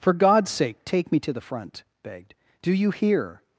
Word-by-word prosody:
"For 185 - +3
God's 195 +2 +5
sake, 110 -4 -3
take 180 -2 -2
me 155 - +3
to 150 - -5
the 120 -5 -9
front," - - -12 0.2
begged. 90 +2 -16 0.3
"Do 175 - -1
you 200 +2 +1
hear? 210 +2 -1
180 Hz, 200 wpm, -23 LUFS, 150-200 Hz, 0.3 s, God's